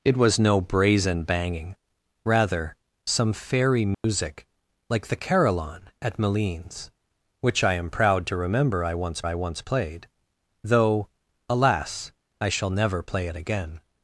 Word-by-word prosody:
It 135 -1 +4
was 115 -5 +5
no 105 -3 +5
brazen 95 -2 +3
banging; 85 +1 -3 0.5
rather, 100 -8 +2 0.3
some 110 -3 +2
fairy 130 +1 +1
music, 100 0 -2 0.4
like - - -2
the - - 0
carillon 95 - 0
at - - -4
Malines 100 -4 -3 0.5
(which - - +2
I 95 - +4
am 85 -2 -6
proud 95 -4 +3
to 95 - -3
remember 95 +3 +1
I 85 0 -2
once 85 -2 -5
I 85 0 -3
once 85 -2 -5
played, 80 +2 -4 0.6
though, 110 -3 +3 0.4
alas! 125 +2 +1 0.3
I - - 0
shall 95 - 0
never 95 -3 0
play 90 +1 -4
it 85 0 -8
again). 85 -2 -6
95 Hz, 140 wpm, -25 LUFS, 85-110 Hz, 0.6 s, was